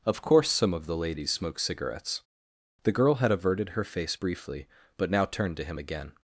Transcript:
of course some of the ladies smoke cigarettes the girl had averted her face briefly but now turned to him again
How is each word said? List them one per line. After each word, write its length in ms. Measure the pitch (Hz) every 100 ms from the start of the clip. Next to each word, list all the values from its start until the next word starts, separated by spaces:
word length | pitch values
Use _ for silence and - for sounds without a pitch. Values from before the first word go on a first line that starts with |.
of 160 | - 101
course 280 | - 156 143
some 240 | - 107
of 120 | 85
the 120 | 78 82
ladies 340 | 82 78 71
smoke 280 | - 85 -
cigarettes 600 | - 78 64 58 - - _ _ _ _ _ _
the 80 | -
girl 240 | 107 139
had 160 | 135 123
averted 380 | 98 92 95 98
her 140 | -
face 320 | 104 90 78
briefly 560 | - 92 87 - 69 - - _ -
but 120 | 87
now 160 | 98
turned 320 | 95 - 98 80
to 80 |
him 140 | 78 78
again 340 | 73 78 76 - _